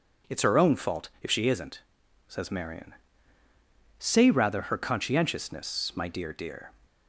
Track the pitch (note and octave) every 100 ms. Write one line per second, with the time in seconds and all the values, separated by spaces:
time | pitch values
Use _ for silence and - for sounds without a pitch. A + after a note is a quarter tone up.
0 | _ _ _ B2+ A2+ A#2+ F3 A#2+ - D#2+
1 | - _ - - A#2 G#2+ C#2 - _ _
2 | _ _ _ - F2+ F#2+ E2 E2 - -
3 | _ _ _ _ _ _ _ _ _ _
4 | - A3+ B3+ C#3 G#2 G2+ - A2 - A2+
5 | - C#3 E3+ - - D2 - - - -
6 | F2 F#2 E2 D#2 E2 C#2 - _ _ _